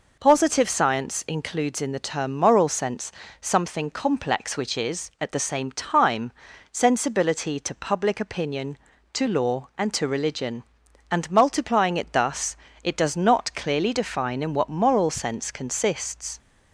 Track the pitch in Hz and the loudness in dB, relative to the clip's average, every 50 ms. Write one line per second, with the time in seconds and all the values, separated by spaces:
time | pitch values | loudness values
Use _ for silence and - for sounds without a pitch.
0 | _ _ _ _ - 269 294 294 330 302 - 269 240 - - - 160 135 135 135 | _ _ _ _ 6 6 8 8 6 2 4 2 2 2 2 2 2 2 2 0
1 | 135 135 - - - - 160 156 - - - 160 151 147 139 - 147 135 135 135 | -2 -4 -6 -8 -6 -4 -6 -4 -6 -4 -4 -2 -2 -2 -2 -4 -4 -4 -4 -6
2 | - - - 147 135 131 135 143 165 208 240 208 170 139 - - 143 127 120 110 | -8 -6 -4 -4 -2 -2 0 4 6 6 8 6 6 4 0 -2 -4 -4 -6 -6
3 | - - - - - - - _ - - - 180 175 - - 160 151 151 _ - | -10 -14 -14 -16 -20 -20 -20 _ -4 0 2 2 2 0 -4 -4 -4 -4 _ -2
4 | - 285 285 - - 147 120 - - - - - 127 - - 131 113 120 165 - | 0 0 0 2 0 -2 -2 -2 -2 -6 -4 -4 -4 -4 -4 -2 -2 -2 -4 -6
5 | - - _ _ 151 - - 143 - - 151 135 135 131 - - - - - 302 | -8 -12 _ _ -8 -4 -2 -4 -2 -2 -4 -4 -4 -4 -6 -8 -8 0 2 4
6 | 262 147 117 110 117 123 _ - - - - - - _ - - 240 247 247 240 | 4 4 2 -2 -6 -8 _ -16 -20 -20 -20 -20 -20 _ -2 4 4 4 4 4
7 | - 277 220 202 170 165 160 - - 165 147 143 _ - 123 _ - - 202 190 | 0 0 2 2 2 2 0 0 -2 -4 -4 -4 _ -8 -10 _ -2 -2 -2 0
8 | 196 208 208 - 214 _ - 180 165 147 139 139 135 139 143 - _ _ _ _ | 0 -2 0 -2 -6 _ -4 -4 -4 -4 -4 -6 -6 -8 -10 -12 _ _ _ _
9 | _ _ - - 262 247 190 143 123 123 123 131 131 _ _ - 202 214 - - | _ _ -4 -2 0 2 2 2 2 2 0 -2 -6 _ _ -4 -4 -2 -2 -2
10 | 156 135 139 139 147 156 147 - 135 120 117 117 - _ _ _ _ _ _ _ | -2 -2 -2 0 -2 -2 -2 -4 -6 -6 -6 -8 -12 _ _ _ _ _ _ _
11 | _ _ 175 175 160 - 180 214 254 285 - - 254 - 233 214 190 180 190 165 | _ _ -4 -4 -4 2 4 6 6 6 2 -4 -2 0 2 2 2 2 0 -4
12 | - - - 131 120 135 - - - - - - - - - - - 175 175 - | -6 0 2 2 2 2 -2 -4 -6 -8 -8 -10 -20 -20 -20 -6 -6 -6 0 0
13 | 165 151 - 170 180 214 247 - - - _ - - 156 143 147 175 233 233 254 | 0 0 0 2 4 4 4 4 0 -6 _ -6 -4 -2 -2 0 0 0 -2 -2
14 | 220 - - 143 127 123 123 131 151 160 147 147 - - 151 165 214 262 269 214 | -4 -4 -4 -4 -4 -2 -2 -4 -4 -2 0 -2 -2 -2 0 0 2 4 4 4
15 | 180 156 - - - 120 113 110 - - - - 135 123 - - - 208 165 - | 2 0 -2 -2 -4 -4 -6 -6 -8 -10 -8 -8 -8 -6 -4 -2 0 -2 -2 -2
16 | - - - - - - - - _ _ _ _ _ _ | -8 -10 -10 -10 -12 -12 -12 -14 _ _ _ _ _ _